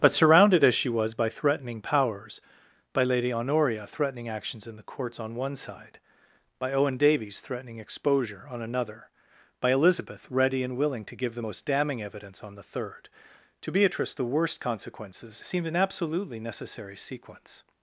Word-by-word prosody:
But - - +8
surrounded 175 +3 +8
as 125 - +8
she 130 - +3
was 110 -1 0
by 115 0 0
threatening 130 -3 -1
powers, 110 -4 -1 0.5
by 130 - +3
Lady 125 -1 +1
Honoria 120 -2 +1
threatening 130 -2 -3
actions 110 0 -6
in 115 -2 -11
the 105 - -18
Courts 120 -3 -7
on 115 0 -7
one 135 +3 -3
side, 135 - -8 0.6
by 130 +1 -3
Owen 135 -1 +2
Davies 135 -8 +3
threatening 125 -2 -8
exposure 120 0 -1
on 120 -2 -7
another, 115 -2 -5 0.5
by 125 - +3
Elizabeth 165 +7 +3
ready 130 0 +2
and 125 0 -4
willing 135 -5 -1
to - - -11
give 120 -2 -4
the 120 - -6
most 110 +1 -5
damning 140 -3 +1
evidence 105 -1 -10
on 100 -1 -13
the 100 - -15
third, - - -8 0.5
to - - -6
Beatrice 195 0 +3
the 130 - -2
worst 155 +7 0
consequences 110 -1 -6
seemed 175 +8 -2
an 165 - -4
absolutely 175 - -1
necessary 105 -3 -7
sequence. - - -8
125 Hz, 170 wpm, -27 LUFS, 110-145 Hz, 0.6 s, But